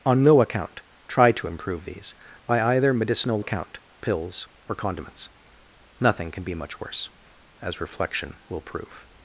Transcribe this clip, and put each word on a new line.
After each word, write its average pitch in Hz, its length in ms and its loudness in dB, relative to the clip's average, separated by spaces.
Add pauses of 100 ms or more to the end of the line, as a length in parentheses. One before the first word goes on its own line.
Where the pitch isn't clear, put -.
On 131 200 4
no 147 180 10
account - 400 -2 (260)
try 120 260 6
to - 140 -4
improve 85 380 -6
these - 300 -12 (320)
by 120 120 4 (160)
either 131 180 4
medicinal 113 460 0
account, - 400 -6 (220)
pills, 90 460 -4 (200)
or 107 60 -6
condiments; - 560 -6 (680)
nothing 101 320 2
can 92 120 -10
be 87 120 -6
much 78 240 -10
worse, - 300 -8 (520)
as 90 200 -6
reflection - 540 -6 (140)
will - 120 -8
prove. - 460 -14 (160)